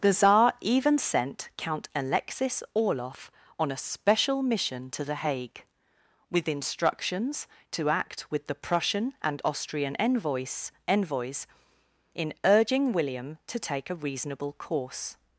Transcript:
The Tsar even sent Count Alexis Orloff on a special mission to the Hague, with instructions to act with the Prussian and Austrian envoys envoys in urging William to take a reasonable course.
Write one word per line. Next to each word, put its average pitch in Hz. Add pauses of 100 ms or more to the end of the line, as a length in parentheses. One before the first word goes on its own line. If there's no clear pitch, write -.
The 202
Tsar 208
even 269
sent -
Count 156
Alexis 147 (100)
Orloff 135 (300)
on 147
a 135
special -
mission 135
to 143
the 143
Hague, 135 (680)
with 170
instructions 170 (240)
to 151
act -
with 147
the 151
Prussian 208
and 147
Austrian 143
envoys 160 (160)
envoys 147 (720)
in 156 (100)
urging 226
William 143
to -
take 139
a 180
reasonable 143
course. - (200)